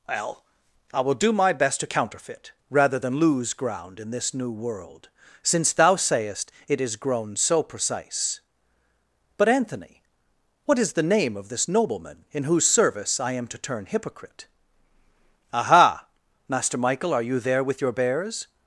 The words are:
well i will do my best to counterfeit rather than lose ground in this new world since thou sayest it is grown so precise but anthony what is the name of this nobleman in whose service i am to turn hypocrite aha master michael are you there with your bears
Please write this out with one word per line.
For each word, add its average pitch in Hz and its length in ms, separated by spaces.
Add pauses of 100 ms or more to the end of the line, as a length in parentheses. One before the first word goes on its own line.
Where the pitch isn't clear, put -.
well 110 360 (500)
i 135 80
will 135 120
do 208 200
my 190 200
best 139 280
to 151 60
counterfeit - 640 (180)
rather 139 300
than 127 220
lose 139 340
ground 98 460
in 110 100
this 120 240
new 127 180
world 110 580 (320)
since - 300
thou 180 240
sayest 107 560 (160)
it 139 120
is 117 160
grown 110 400
so 165 260
precise - 760 (1000)
but 208 100
anthony 214 540 (640)
what 285 120
is 226 160
the 165 80
name 156 340
of 101 120
this 113 200
nobleman 127 640
in 143 120
whose 160 240
service 120 520
i 127 120
am 123 160
to - 100
turn 110 280
hypocrite - 600 (1040)
aha 123 540 (420)
master 131 300
michael 135 360
are 123 80
you 123 180
there 131 240
with 135 200
your 127 100
bears 131 560 (180)